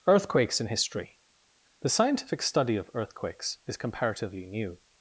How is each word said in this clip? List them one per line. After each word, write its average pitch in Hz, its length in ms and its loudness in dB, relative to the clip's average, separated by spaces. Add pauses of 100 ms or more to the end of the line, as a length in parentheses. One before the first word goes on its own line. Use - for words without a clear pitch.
Earthquakes 180 520 4
in 120 80 0
History - 520 -4 (640)
The - 80 0
scientific 254 520 0
study 120 360 2
of 92 160 -4
earthquakes - 720 -6
is - 120 -8
comparatively 104 680 -4
new. 92 320 -6 (240)